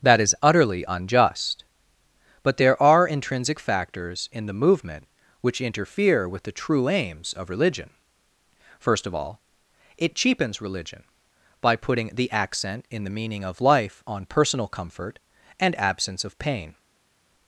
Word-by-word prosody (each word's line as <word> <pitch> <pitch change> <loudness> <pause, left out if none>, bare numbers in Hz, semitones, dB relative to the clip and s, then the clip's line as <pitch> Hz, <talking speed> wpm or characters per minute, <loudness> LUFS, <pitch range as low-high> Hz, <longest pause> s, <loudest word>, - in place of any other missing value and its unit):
That 120 -5 +8
is 105 - +5
utterly 145 - +5
unjust. 90 0 +1 0.8
But 135 0 +1
there 130 0 +5
are 160 +5 +8
intrinsic 140 -1 -3
factors 90 -1 -4
in 110 -2 -9
the 100 - -7
movement 105 - +1 0.3
which 125 0 -1
interfere 120 - 0
with 95 +1 -10
the 105 - -9
true 135 -1 -1
aims 90 - -2
of - - -12
religion. - - -1 0.9
First - - 0
of - - -7
all - - -7 0.6
it 165 0 -2
cheapens 190 - +1
religion 95 -6 -10 0.6
by 120 -1 +4
putting 115 0 -2
the 125 0 -2
accent 105 +1 -3
in 110 -3 -9
the 95 - -7
meaning 105 -2 -7
of 90 +2 -9
life 130 -8 +3
on 100 -3 -8
personal 140 -5 +1
comfort 95 -3 -11 0.4
and 185 -2 +2
absence 95 0 -1
of 100 - -14
pain. 115 - -5
110 Hz, 145 wpm, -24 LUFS, 95-140 Hz, 0.9 s, That